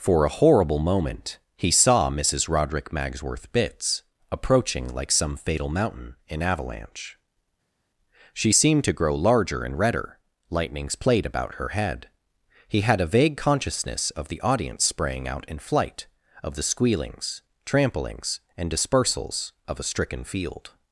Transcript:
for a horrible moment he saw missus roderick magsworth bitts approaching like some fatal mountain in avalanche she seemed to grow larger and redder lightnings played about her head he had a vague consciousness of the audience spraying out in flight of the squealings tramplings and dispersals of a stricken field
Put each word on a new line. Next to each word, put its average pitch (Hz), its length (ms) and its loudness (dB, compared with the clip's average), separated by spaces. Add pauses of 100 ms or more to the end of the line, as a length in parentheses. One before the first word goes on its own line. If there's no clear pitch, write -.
for 80 240 4
a 73 100 -2
horrible 98 440 4
moment 82 580 -2 (180)
he 95 140 0
saw 101 400 4
missus 71 400 -2
roderick 76 420 0
magsworth 67 600 -6
bitts - 500 -2 (300)
approaching 76 600 0
like 65 200 -6
some 71 260 0
fatal 76 320 -4
mountain 73 460 -4 (120)
in 76 140 -6
avalanche 64 800 -6 (1120)
she - 180 2
seemed 151 360 4
to 90 80 2
grow 76 200 2
larger 78 520 2
and 67 120 -6
redder 104 420 -2 (320)
lightnings 73 440 -4
played 117 300 2
about 62 300 -6
her 64 140 -6
head 98 400 -4 (580)
he 107 140 2
had 107 200 2
a 85 160 2
vague 147 220 4
consciousness - 800 -2
of 71 100 -6
the 82 140 -8
audience 87 420 -2
spraying 65 420 -2
out 65 220 -6
in 73 120 -8
flight - 480 -4 (360)
of 73 120 -6
the 78 120 -4
squealings 95 720 -2 (240)
tramplings 87 800 -2 (160)
and 85 120 -2
dispersals - 840 0 (120)
of - 140 -6
a - 100 -6
stricken 65 360 -4
field - 460 -6 (200)